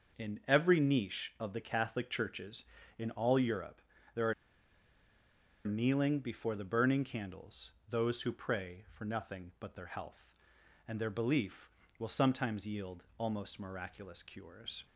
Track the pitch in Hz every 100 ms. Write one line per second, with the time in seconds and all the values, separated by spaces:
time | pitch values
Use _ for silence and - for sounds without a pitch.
0 | _ - 107 104 - 143 170 175 139 139
1 | 95 - - _ 110 113 - 113 113 -
2 | 120 - 101 - 98 113 - - - -
3 | 113 107 117 131 120 104 80 - _ _
4 | - - 113 110 _ _ _ _ _ _
5 | _ _ _ _ _ _ 104 107 123 139
6 | 143 147 123 107 113 104 95 117 127 135
7 | 131 113 98 90 - - - _ - 117
8 | 117 120 123 113 - 110 92 90 107 -
9 | 107 113 - 95 90 _ 101 - 90 -
10 | 82 - - _ _ _ _ _ - 107
11 | 110 101 117 147 95 - - _ - _
12 | 113 - 131 127 123 104 107 104 92 87
13 | - - 113 107 98 - 95 95 90 -
14 | 95 85 - - 87 92 131 - -